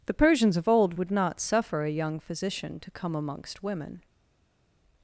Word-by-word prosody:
The - - -1
Persians 270 - +5
of 170 - -3
old 210 -6 +5
would 185 +1 -4
not 190 -5 0
suffer 215 -9 0
a 150 - -2
young 155 0 -3
physician 180 +5 -6
to 190 - -17
come 175 -3 -6
amongst 150 +2 -8
women. 180 -4 -7
180 Hz, 165 wpm, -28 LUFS, 155-205 Hz, -, Persians